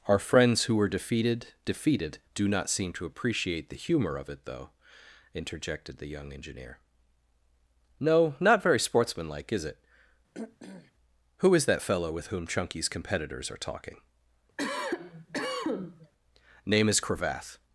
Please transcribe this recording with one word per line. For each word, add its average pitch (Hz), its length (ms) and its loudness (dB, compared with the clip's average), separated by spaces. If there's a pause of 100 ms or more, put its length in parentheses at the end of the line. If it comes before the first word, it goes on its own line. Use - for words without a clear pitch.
"Our 101 120 6
friends 123 440 6
who 113 120 2
were 104 120 4
defeated 117 640 -2 (100)
defeated 95 540 0 (160)
do 101 140 0
not 98 240 0
seem 92 220 -2
to - 120 -8
appreciate 85 640 -4
the 73 60 -10
humor 101 420 0
of 69 120 -8
it, 71 160 -12
though," 64 260 -10 (640)
interjected 80 640 -8
the 73 80 -10
young 71 260 -10
engineer. 69 460 -14 (1200)
"No, 160 400 4
not 202 220 6
very 147 180 4
sportsmanlike, 80 720 0
is 85 140 -2
it? - 180 -10 (1500)
Who 185 180 6
is 151 100 4
that 98 160 2
fellow 87 300 0
with 82 160 -6
whom 87 180 -4
Chunky's 82 420 -4
competitors 71 600 -4
are - 80 -10
talking?" - 440 -10 (2750)
"Name 107 240 4
is 101 120 4
Cravath. 80 580 -4 (180)